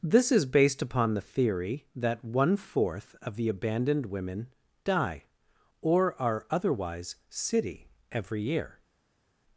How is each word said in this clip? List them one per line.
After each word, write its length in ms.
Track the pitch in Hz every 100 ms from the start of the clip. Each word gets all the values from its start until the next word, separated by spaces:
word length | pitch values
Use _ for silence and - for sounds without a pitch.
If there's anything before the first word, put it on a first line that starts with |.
This 280 | 156 220 247
is 160 | 233 135
based 340 | 139 139 -
upon 320 | 131 131 117
the 80 | 104
theory 640 | - - 120 92 92 143 _
that 300 | 135 117 117
one 320 | 120 123 143 196
fourth 580 | - 135 101 85 - -
of 140 | -
the 140 | 104 110
abandoned 580 | 98 110 110 127 147 113
women 400 | 98 92 95 123 _ _ _
die 420 | - 185 110 76 _ _ _ _ _ _
or 340 | 160 175 185 -
are 260 | 123 110 -
otherwise 680 | 170 196 117 87 85 87 - _
city 600 | - - 226 117 - - _ _
every 320 | 117 101 107
year. 340 | 107 160 78 - _ _ _ _ _ _ _